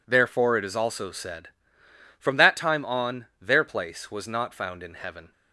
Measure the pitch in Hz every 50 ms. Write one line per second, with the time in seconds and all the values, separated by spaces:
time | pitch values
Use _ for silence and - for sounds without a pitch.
0 | _ - 120 127 123 - - 127 120 120 117 110 98 98 92 110 113 117 107 -
1 | 104 92 85 - - 92 85 82 82 - _ _ _ _ _ _ _ _ - -
2 | - - _ _ - 139 131 135 165 185 - - 165 160 156 151 135 104 123 127
3 | 123 120 123 123 117 _ _ _ 95 101 131 151 147 - - 107 90 85 82 -
4 | - - 107 104 98 113 113 117 120 - - - 101 92 90 90 87 85 85 -
5 | - 90 82 85 82 80 _ _ _ _